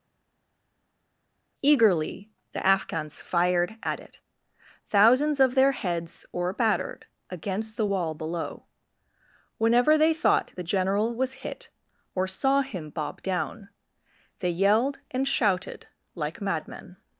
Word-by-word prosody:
Eagerly 215 - +3 0.2
the - - -4
Afghans 165 -6 +1
fired 175 +3 +1
at - - -2
it. - - -16 0.7
Thousands 255 +8 +4
of 260 -1 +4
their 270 +1 +5
heads 170 -8 -3
or 175 +1 -2
battered 220 0 -1 0.2
against 200 +5 -4
the 215 -3 +1
wall 180 -6 -1
below. 160 +2 -5 0.9
Whenever 245 +7 +4
they 315 +1 +4
thought 315 - +1
the 180 - -5
General 200 +5 0
was 260 +2 -2
hit 470 -2 -7 0.4
or 185 0 0
saw 270 +8 +3
him 185 - -7
bob 150 0 -5
down, 190 +3 -3 0.7
they 180 - 0
yelled 215 +10 +2
and 260 +1 -1
shouted 205 -9 0 0.3
like 155 +2 -5
madmen. 180 0 -5
200 Hz, 120 wpm, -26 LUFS, 175-255 Hz, 0.9 s, their